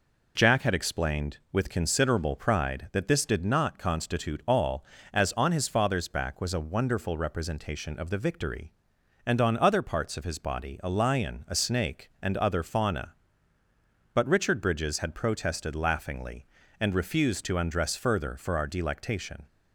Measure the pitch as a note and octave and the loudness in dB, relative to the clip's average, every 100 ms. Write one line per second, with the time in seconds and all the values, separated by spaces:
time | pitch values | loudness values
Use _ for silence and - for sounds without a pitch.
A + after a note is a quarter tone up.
0 | _ _ _ - A#2 C3 B2+ F2 - - | _ _ _ 4 6 6 2 0 -2 0
1 | D#2+ D2+ D2 - _ F#2+ - F#2 D#2+ - | 0 0 -2 -6 _ 0 0 0 2 2
2 | C3 A2+ D2+ C#2 - G2+ C2+ C2+ C#2+ G2 | 4 4 2 0 2 2 2 -4 -4 -4
3 | F#2 C#3+ - G2+ F#2+ C#3+ C3 - F2+ D#2+ | 2 0 2 0 2 0 0 -2 -2 0
4 | - E2+ - D2 - B2+ C#2+ C2 - - | -2 -4 -4 -4 2 2 2 -4 -10 -20
5 | - G2+ G2 - D3 E3 - A#2 G#2 F#2 | -4 2 2 2 2 2 0 2 2 2
6 | - C#2+ C2 - F2+ F2 D#2 G2+ B2+ A#2 | -2 -4 -4 -4 -4 -2 -2 -2 0 -2
7 | - D#2 D#2 - D#2+ D#2 - D2+ - D2+ | -2 -2 -2 -2 -4 -6 -6 -8 -8 -8
8 | E2 G2 D3+ - D2+ A#1+ D#2 _ _ _ | -4 -2 -2 -4 -6 -6 -12 _ _ _
9 | _ _ - A#2+ A#2 A2+ F3 D3 - E2 | _ _ -2 2 2 4 4 2 0 -2
10 | D2 - E2+ D2 D2+ B1+ C#2 C#2 F2+ F#2+ | -2 -6 -6 -6 -4 -6 -6 -8 -2 0
11 | A#2+ C#3 C#2 B1 - - - A#2+ F2 - | 2 0 -2 -6 -4 -2 0 0 -2 -6
12 | - _ F#2+ F#2+ G#2 F2+ D#2+ A2+ G#2+ D2 | -20 _ -4 0 2 0 -2 0 0 -2
13 | - _ _ _ _ _ _ _ _ _ | -8 _ _ _ _ _ _ _ _ _
14 | _ - B2 G3 - D#3+ F#2 E2 D#2 - | _ 0 4 2 2 2 2 2 -2 -2
15 | E2 - A#2 A2 E2+ D#2+ F2+ D2+ E2 D#2 | -6 -2 -2 0 -2 -4 -6 -2 0 -2
16 | - C2 B1 A#1+ - _ _ _ G#2+ F#2 | -4 -10 -10 -12 -18 _ _ _ 0 2
17 | F2 D#3+ C#3+ F#2 - F2+ E2+ E2+ D2+ - | 0 2 2 0 -2 0 0 0 -2 0
18 | B2+ G#2 C#2+ B1+ - E2 D2+ F2+ D#2+ C#2+ | 0 0 -2 -6 -2 -2 -2 -2 -2 -4
19 | - G2+ - - - _ _ | -4 -6 -6 -12 -16 _ _